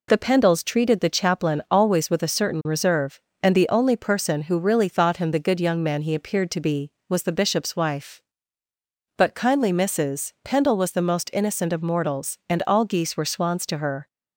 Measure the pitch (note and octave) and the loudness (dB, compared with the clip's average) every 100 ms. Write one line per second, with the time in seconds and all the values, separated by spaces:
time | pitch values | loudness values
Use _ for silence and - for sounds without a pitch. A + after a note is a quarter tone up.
0 | - G#3+ - C4 G#3+ E3+ - A#3 A#3+ G#3+ | 2 0 4 4 4 2 0 0 2 2
1 | E3+ - F#3 F#3 E3+ D3+ - F#3 G#3+ F3 | 2 0 0 0 0 -2 2 2 4 2
2 | - E3+ E3 - G3+ D#3+ D#3 D#3 F#3 E3 | 0 -2 -2 -2 -2 -2 -4 0 0 0
3 | C#3 - _ _ F#3+ F#3 F3+ A3 C4 A#3 | -2 -8 _ _ 2 4 4 2 2 0
4 | - G3+ - D3 D3+ F3 F#3 A#3 F#3+ - | 0 -2 0 -2 0 0 2 2 2 2
5 | E3+ F3 E3 D#3+ E3+ F3+ E3+ E3 D#3+ D3 | 0 2 -2 0 0 0 0 0 -2 -2
6 | D#3 D#3 - G3+ F3+ F#3 D#3 D3 C#3+ _ | -2 -4 -2 -4 -2 -2 -2 -2 -6 _
7 | _ F3+ - E3 - E3+ - - D#3+ C#3+ | _ -2 -2 -2 -2 -2 -4 -4 -2 -4
8 | - - _ _ _ _ _ _ _ _ | -10 -20 _ _ _ _ _ _ _ _
9 | _ - F#3 - A#3+ C#4+ A3 F3 F#3+ - | _ 0 0 2 0 2 2 2 0 -2
10 | C#3+ C#3 - _ - C4+ C#4+ G#3 F#3 F3+ | -4 -4 -10 _ -2 2 2 2 0 0
11 | F3 F3 - G3 G#3 - E3+ E3 E3 E3+ | 0 -2 -2 -2 -2 -2 -2 -2 -2 -2
12 | D#3 C#3 C#3 - - E3+ - G#3 A3 F3+ | -2 -4 -6 -12 -4 -2 2 0 2 -2
13 | E3 - D3+ - F3 F3 - D3+ D3 C#3 | -2 -4 -6 -2 -2 -2 -4 -4 -4 -6
14 | - _ _ | -12 _ _